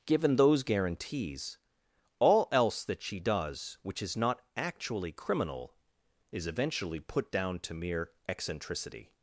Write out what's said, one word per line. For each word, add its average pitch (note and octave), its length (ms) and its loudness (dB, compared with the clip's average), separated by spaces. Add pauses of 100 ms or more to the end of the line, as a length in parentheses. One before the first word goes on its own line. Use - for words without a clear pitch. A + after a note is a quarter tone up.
Given D#3 300 4
those C#3 280 8
guarantees, F#2+ 920 -2 (600)
all F#3 320 6
else A#2+ 320 4
that - 180 -4
she - 180 -8
does F2 680 -2
which G2 200 -6
is F#2+ 140 -6
not A#2 240 0 (160)
actually A2 560 -6
criminal D#2 640 -4 (560)
is E2+ 160 -6
eventually F2 520 -2
put - 320 -4
down F#2 300 -2
to - 120 -10
mere E2+ 380 -4 (160)
eccentricity. - 840 -8 (120)